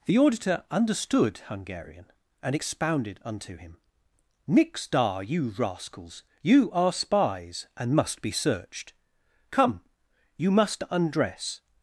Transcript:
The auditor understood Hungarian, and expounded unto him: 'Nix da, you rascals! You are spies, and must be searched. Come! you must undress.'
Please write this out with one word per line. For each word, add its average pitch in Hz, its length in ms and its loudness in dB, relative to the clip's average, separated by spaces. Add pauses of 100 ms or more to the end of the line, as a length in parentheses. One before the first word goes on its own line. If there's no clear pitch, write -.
The 185 120 2
auditor 233 540 2
understood 202 720 0
Hungarian, 92 600 -10 (360)
and 135 140 -4
expounded 151 720 -4
unto 104 320 -10
him: 85 220 -20 (680)
'Nix 247 400 2
da, 110 320 0
you 120 380 -2
rascals! 95 680 -6 (180)
You 233 300 6
are 180 220 2
spies, 95 800 -2
and 123 180 -2
must - 280 0
be 107 100 -4
searched. - 640 -4 (580)
Come! 247 300 2 (560)
you 180 140 2
must 202 380 2
undress.' 156 720 0 (240)